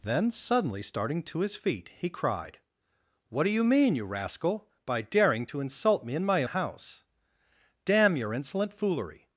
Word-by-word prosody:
Then 170 - +1
suddenly 175 - +1
starting 105 - -3
to 160 - -7
his 205 +3 -1
feet, 190 - -4
he 175 - -3
cried, - - -4 0.7
"What 140 +7 0
do 195 - +2
you 220 +2 +2
mean, 260 - +5
you 115 -6 -4
rascal, 100 - -3 0.2
by 120 -3 -1
daring 120 - +3
to 140 +4 -7
insult 140 - +1
me 120 +4 -6
in 170 +5 -1
my 190 -8 +3
house? - - -5 0.8
Damn 205 -2 +6
your 110 -6 -3
insolent 195 - -2
foolery!" 180 - -3
165 Hz, 165 wpm, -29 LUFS, -, 0.8 s, Damn